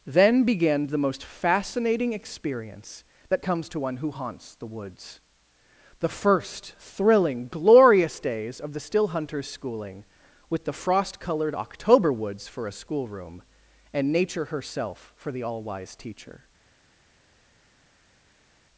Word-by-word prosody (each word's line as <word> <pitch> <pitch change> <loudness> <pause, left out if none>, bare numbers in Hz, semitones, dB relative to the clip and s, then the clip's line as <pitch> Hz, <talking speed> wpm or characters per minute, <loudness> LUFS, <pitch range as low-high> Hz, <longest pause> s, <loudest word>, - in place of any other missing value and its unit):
Then 210 +8 +6
began 165 -11 +2
the 150 +2 -3
most 135 -2 -2
fascinating 230 +6 -1
experience 120 - -9 0.3
that 185 - 0
comes 175 -4 -3
to 160 - -6
one 130 -2 -4
who 150 +3 -5
haunts 130 -4 -11
the 115 - -13
woods 105 -5 -14 0.8
the 165 - -1
first, 195 +2 0
thrilling, 180 - +2
glorious 190 - +8
days 110 +2 -6
of 150 0 -10
the 150 - -6
still 210 +8 0
hunter's 150 -4 -6
schooling, 105 -8 -10 0.5
with 165 -1 -4
the 150 - -4
frost 190 +4 -1
colored 155 -3 -3
October 205 - +3
woods 105 -5 -7
for - - -9
a 100 - -7
schoolroom, 100 - -9 0.5
and 140 0 0
Nature 170 -1 0
herself 150 -2 -8
for 150 - -9
the 125 -2 -8
all 115 -1 -6
wise 95 -4 -10
teacher. - - -16
150 Hz, 130 wpm, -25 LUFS, 120-185 Hz, 0.8 s, glorious